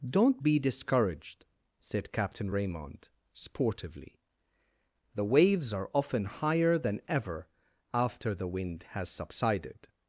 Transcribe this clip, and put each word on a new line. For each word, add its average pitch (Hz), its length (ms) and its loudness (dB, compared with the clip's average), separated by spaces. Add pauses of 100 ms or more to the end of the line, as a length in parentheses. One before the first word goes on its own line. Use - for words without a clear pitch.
"Don't 214 360 4
be 151 180 4
discouraged," 120 840 0 (360)
said - 320 -6
Captain 104 360 -2
Raymond, 90 600 -4 (240)
sportively; - 880 -4 (960)
"the 104 100 0
waves 147 480 4
are 98 180 -4
often 127 340 0
higher 165 520 2
than 110 300 -2
ever 95 400 -4 (460)
after 120 420 -2
the 90 140 -4
wind 90 400 -4
has 95 200 -6
subsided." - 800 -2 (220)